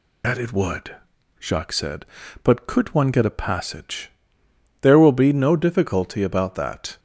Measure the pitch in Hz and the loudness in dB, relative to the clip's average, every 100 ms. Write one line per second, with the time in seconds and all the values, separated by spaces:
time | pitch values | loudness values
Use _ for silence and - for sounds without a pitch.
0 | _ _ 120 123 117 98 92 69 - - | _ _ -6 -6 -4 -2 -2 -4 -12 -20
1 | _ _ _ _ - 80 - - 78 73 | _ _ _ _ -4 -4 -4 -8 -8 -10
2 | - - - - - 123 - - - 156 | -16 -20 -20 -2 2 2 2 -2 0 0
3 | 135 127 110 - - 92 - 78 - - | 2 0 0 -4 -6 -6 -8 -14 -14 -14
4 | - _ _ _ _ _ _ _ 139 147 | -14 _ _ _ _ _ _ _ 6 8
5 | 160 127 139 143 135 165 170 175 - 95 | 6 6 2 2 0 0 0 -2 -2 -2
6 | 92 107 95 95 92 - 65 - - - | -4 -4 -2 -2 -4 -4 -8 -8 -16 -16